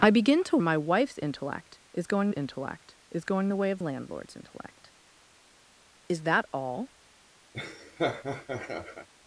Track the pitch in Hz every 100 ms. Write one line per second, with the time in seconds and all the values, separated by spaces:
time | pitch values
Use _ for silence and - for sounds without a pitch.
0 | 214 220 220 311 370 302 170 156 151 185
1 | 277 - 151 139 143 - - - - -
2 | 170 202 202 190 139 - 135 - - -
3 | _ 170 - 190 196 196 196 190 165 131
4 | 123 76 - - - - - - - -
5 | _ _ _ _ _ _ _ _ _ _
6 | _ 170 160 180 - 139 131 127 262 _
7 | _ _ _ _ _ - - - - -
8 | 151 - 135 139 - 120 - 80 76 -
9 | - -